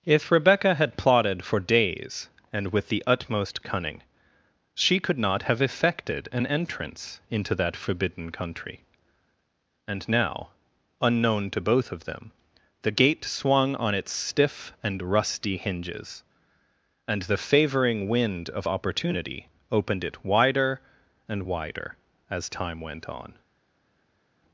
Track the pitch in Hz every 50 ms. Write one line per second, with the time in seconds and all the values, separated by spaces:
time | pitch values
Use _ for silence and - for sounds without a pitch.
0 | _ 170 151 151 - - 170 165 151 185 196 196 - 190 175 135 156 135 - -
1 | - 135 127 120 107 101 95 92 - - - 101 92 87 113 117 110 92 82 -
2 | - - - - - _ _ _ _ _ - 104 98 92 98 104 - - 110 104
3 | - - 127 123 - - 117 104 98 - - - - - - 95 85 76 - -
4 | - _ _ _ _ _ _ _ _ _ _ _ _ _ _ - - - 180 180
5 | - - 160 131 110 98 95 101 - - 120 113 139 131 - - - 175 165 -
6 | _ - 80 71 - - - 123 123 135 143 156 175 - - - - - - -
7 | - - - - _ _ 120 107 98 - 104 90 90 87 - - - - 95 87
8 | 95 87 - - 82 82 - - 92 85 82 - - - - - _ _ _ _
9 | _ _ _ _ _ _ _ _ _ _ _ _ _ _ _ _ _ - 101 95
10 | - - 113 120 110 76 - - - - _ _ _ _ _ _ _ _ _ _
11 | 127 120 120 117 117 117 110 104 101 98 - 107 87 104 117 131 127 - 95 80
12 | 73 - 78 - - 110 _ _ _ _ _ _ _ _ _ _ - 110 104 -
13 | 127 143 - _ - - - - - 135 139 135 131 135 139 127 117 107 101 98
14 | - - - - - - - - 143 147 - - - - - _ - 107 98 95
15 | 92 90 98 107 104 - - - - 104 95 92 - 104 92 87 85 87 - -
16 | - - - - _ _ _ _ _ _ _ _ _ _ _ _ _ _ _ _
17 | _ - 107 104 87 104 101 - - - - 147 156 143 131 135 127 120 117 107
18 | 98 98 117 120 120 107 95 87 82 - - 98 - 82 95 92 - 98 - -
19 | - 175 - 92 73 67 65 69 - _ _ _ _ _ 110 107 98 - 104 92
20 | 90 80 - - - 98 101 110 123 131 127 135 135 131 135 - _ _ _ _
21 | _ _ _ _ _ - 110 101 92 92 90 82 78 76 - - - - - _
22 | _ _ _ _ _ _ 98 90 87 - - - 95 85 82 80 80 80 76 80
23 | - - 76 64 - - - _ _ _ _ _ _ _ _ _ _ _ _ _
24 | _ _ _ _ _ _ _ _ _ _